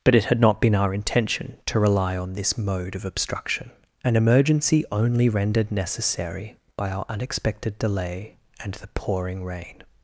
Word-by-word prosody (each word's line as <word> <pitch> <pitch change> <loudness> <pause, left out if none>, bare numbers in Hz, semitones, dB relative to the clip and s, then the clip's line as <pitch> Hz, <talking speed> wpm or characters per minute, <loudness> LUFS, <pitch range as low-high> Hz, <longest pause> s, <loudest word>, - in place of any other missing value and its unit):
But 130 - +7
it 110 -3 +5
had 125 - +2
not 110 -3 +5
been 115 -2 +5
our 100 -1 +2
intention 105 +2 -1
to - - +1
rely 95 -3 +2
on 90 +1 -6
this 100 0 0
mode 95 -4 -4
of 95 - -7
obstruction 95 -3 -3 0.3
an 125 -2 +2
emergency 145 +7 +5
only 120 +3 +3
rendered 105 +1 0
necessary 95 0 -3 0.2
by 100 -1 -3
our 95 0 -5
unexpected 110 -2 -4
delay 95 -1 -4 0.3
and 100 -2 -6
the - - -15
pouring 95 -1 -4
rain. 90 -1 -10
105 Hz, 160 wpm, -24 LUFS, 95-115 Hz, 0.3 s, But